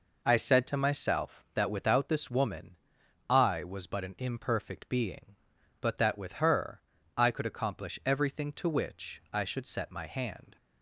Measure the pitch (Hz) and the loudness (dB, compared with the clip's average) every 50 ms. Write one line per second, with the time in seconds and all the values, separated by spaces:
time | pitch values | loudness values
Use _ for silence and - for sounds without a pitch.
0 | _ _ _ _ _ 120 123 117 - - 131 127 127 - - 139 139 139 143 - | _ _ _ _ _ 4 4 4 6 6 4 4 4 2 -2 0 0 0 2 2
1 | - - 87 76 78 - - - _ _ _ 107 104 98 104 98 - 110 113 135 | 2 2 2 0 -2 -4 -10 -20 _ _ _ 0 0 0 0 0 2 4 4 4
2 | 147 - 160 147 - - 120 131 139 113 87 78 87 95 95 _ _ _ _ _ | 2 0 -2 -2 -2 -2 0 2 2 2 -2 -6 -10 -14 -20 _ _ _ _ _
3 | _ _ _ _ _ - 123 135 127 104 90 82 80 90 95 98 90 - - 101 | _ _ _ _ _ 4 4 6 6 4 2 -2 -4 -6 -6 -8 -6 -4 -4 -6
4 | 92 92 92 - 127 127 120 117 - - 117 107 - - 92 - - _ 131 127 | -4 -6 -8 -6 -4 -4 -4 -4 0 0 0 0 0 -6 -10 -10 -6 _ -2 0
5 | 117 95 - - - - 104 _ _ _ _ _ _ _ _ _ - 117 - - | 0 -2 -4 -10 -16 -20 -20 _ _ _ _ _ _ _ _ _ -4 -4 0 2
6 | 117 110 - 104 95 - - - 151 165 143 95 - - - - _ _ _ _ | 2 2 2 -2 -8 -10 -4 0 2 2 2 2 -2 -6 -12 -16 _ _ _ _
7 | _ _ _ - 120 123 120 - 110 110 - - 120 104 98 - 98 90 - - | _ _ _ 2 2 2 2 0 -6 -6 -4 -2 -4 -4 -4 -6 -8 -8 -8 -4
8 | - 131 139 139 147 143 - - 147 147 - - - 170 156 135 92 78 - - | -2 -2 0 0 0 -2 -2 -6 -8 -6 -6 -4 -4 0 0 0 -2 -2 -6 -12
9 | - - - - _ _ - 107 101 - - 135 127 - - 101 87 - - 87 | -14 -14 -14 -16 _ _ -4 -4 -2 -2 -4 -6 -6 -4 -6 -6 -6 -6 -8 -10
10 | 80 82 - 131 127 107 - - - - - _ _ _ _ _ | -10 -6 -6 -6 -6 -6 -8 -12 -18 -20 -20 _ _ _ _ _